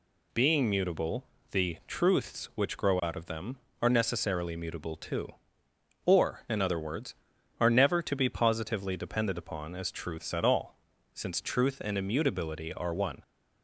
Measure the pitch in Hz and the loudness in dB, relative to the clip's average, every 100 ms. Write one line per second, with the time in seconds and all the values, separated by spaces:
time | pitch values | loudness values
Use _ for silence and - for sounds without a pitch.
0 | _ _ _ - 139 160 117 98 90 82 | _ _ _ 2 2 4 2 2 0 -2
1 | 80 113 - _ _ 98 90 80 - - | -2 -2 -8 _ _ -2 -2 -4 -10 0
2 | 175 170 - - - - 101 - 101 92 | 2 2 -2 -12 -10 -2 -2 2 2 2
3 | 85 82 85 80 95 135 _ _ 120 123 | 0 -4 -8 -8 -6 -10 _ _ 2 2
4 | 117 117 107 92 87 82 82 82 80 80 | 0 -2 -2 0 -2 -4 -6 -6 -6 -8
5 | - 123 - - _ _ _ _ _ _ | -6 -6 -6 -12 _ _ _ _ _ _
6 | - 190 87 - - 107 92 85 78 85 | 4 4 4 -2 -4 0 2 0 -2 -6
7 | 131 - _ _ _ _ 117 117 139 175 | -8 -16 _ _ _ _ 6 6 6 2
8 | - 135 127 - 117 113 110 104 98 92 | -2 0 0 4 2 4 -2 -2 -2 -4
9 | 90 110 107 87 - 80 78 90 92 - | -4 -2 -2 -2 -6 -8 -6 -6 -8 -6
10 | - 82 - 85 113 110 - _ _ _ | -6 -6 -4 2 2 2 -2 _ _ _
11 | _ - 98 - - - 131 - 107 101 | _ -8 -6 -4 -4 0 0 0 -4 -2
12 | 95 123 156 90 80 78 80 - 87 85 | -2 0 0 -2 -4 -4 -8 -4 -4 -2
13 | 95 - _ _ _ _ | -2 -4 _ _ _ _